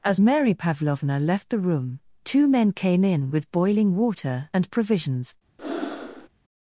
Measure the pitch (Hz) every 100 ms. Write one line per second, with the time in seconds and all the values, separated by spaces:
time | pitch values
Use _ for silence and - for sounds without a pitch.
0 | 202 190 214 302 262 180 170 147 151 139
1 | 139 139 151 196 _ 226 180 151 127 127
2 | - - - 269 294 262 214 - 185 180
3 | 196 165 135 151 - 175 185 208 208 180
4 | 240 190 135 127 147 185 180 - 208 202
5 | 151 127 123 - _ _ - - - -
6 | - - - _ _ _